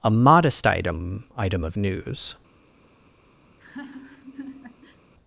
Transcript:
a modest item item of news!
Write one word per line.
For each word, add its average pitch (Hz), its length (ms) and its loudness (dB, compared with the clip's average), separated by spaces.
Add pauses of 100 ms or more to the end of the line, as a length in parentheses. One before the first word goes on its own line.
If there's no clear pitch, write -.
a 113 60 2
modest 135 560 6
item 90 580 -2 (140)
item 95 260 -2
of 80 160 -6
news! 98 600 -6 (3000)